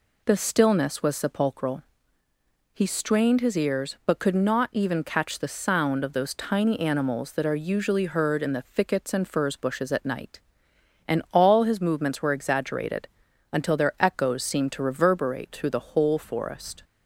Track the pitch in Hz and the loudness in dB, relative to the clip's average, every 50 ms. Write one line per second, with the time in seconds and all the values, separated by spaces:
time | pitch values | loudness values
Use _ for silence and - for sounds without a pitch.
0 | _ _ _ _ _ - 208 190 - - - - 220 220 214 175 139 147 - - | _ _ _ _ _ 2 2 2 0 0 4 4 6 6 6 2 0 0 -2 -2
1 | - 151 147 - - 147 - - 143 135 - - - 131 131 147 - _ _ _ | -2 -2 0 0 -4 -6 0 0 0 0 0 -2 -4 -4 -4 -6 -12 _ _ _
2 | _ _ _ _ _ _ _ _ _ _ _ _ _ _ _ - 202 185 - - | _ _ _ _ _ _ _ _ _ _ _ _ _ _ _ -2 -2 -2 -2 -6
3 | - - 220 214 226 233 247 247 240 247 196 170 151 143 135 131 135 - - _ | -2 0 2 2 4 4 2 2 2 0 0 0 0 0 0 -2 -4 -6 -10 _
4 | _ - 170 _ - 196 180 190 196 208 220 233 254 - - 220 202 185 175 165 | _ 0 0 _ 2 2 2 4 2 2 2 2 0 -2 -2 -2 0 0 0 -2
5 | 151 - - 165 156 - - - - 139 - - - - 190 170 151 139 135 135 | -2 0 -2 -2 -2 -2 -6 -8 -8 -8 -8 -6 -2 0 0 2 2 0 0 -2
6 | 139 139 - 131 135 - - - - - 196 202 214 226 220 - 165 156 147 147 | -4 -2 -4 -4 -4 -4 -8 -10 -4 -2 0 0 2 0 0 0 -2 0 0 0
7 | 135 131 120 120 127 - - - 151 156 151 151 156 175 196 202 196 - 202 196 | 0 -2 -2 -4 -6 -6 -4 -4 -2 -2 -2 -2 -2 -4 -4 -2 0 0 0 0
8 | 190 165 160 165 156 151 151 151 151 139 139 123 - _ _ - 196 - 202 190 | -2 -2 0 0 0 0 0 0 -2 -2 -4 -4 -6 _ _ -2 0 0 -2 -4
9 | _ - - 190 185 - - 160 147 139 - _ - 127 - - 135 127 147 - | _ -4 -2 -2 -2 -2 -2 -2 -2 -2 -4 _ -6 -6 -4 -4 -4 -4 -4 -4
10 | _ 135 123 - 110 _ - - _ _ _ _ _ _ _ _ _ _ _ _ | _ -4 -6 -6 -8 _ -20 -20 _ _ _ _ _ _ _ _ _ _ _ _
11 | _ - 160 165 - _ - 175 180 190 214 226 226 220 226 190 180 170 160 147 | _ -2 -2 -2 -2 _ 4 6 8 8 8 6 4 2 0 0 0 -2 0 0
12 | 151 139 135 - - 147 143 135 - - 135 135 - - 135 - - - - - | -2 -2 -2 -2 -2 -2 -2 -2 -2 -2 -2 -2 -2 -4 -6 -6 -4 -4 -6 -6
13 | - _ _ _ _ _ _ _ _ _ - 156 - - 160 147 151 139 - _ | -8 _ _ _ _ _ _ _ _ _ -4 -2 0 0 0 2 2 0 2 _
14 | 190 185 _ - 139 131 123 127 - - - 143 135 135 - - 135 135 131 143 | 2 2 _ 0 -2 -2 -2 -2 -4 -4 -2 -2 -2 -2 -4 -4 -4 -4 2 4
15 | 165 180 185 175 143 127 127 - - _ - - - 147 127 117 - - - 160 | 4 4 4 2 -2 -4 -4 -6 -10 _ -10 -6 -4 -2 -2 -4 -6 -2 0 2
16 | 151 151 156 156 - - 120 117 113 - - - - - - - - _ _ _ | 2 2 0 -2 -4 -6 -6 -6 -6 -6 -10 -12 -14 -16 -16 -16 -20 _ _ _
17 | _ | _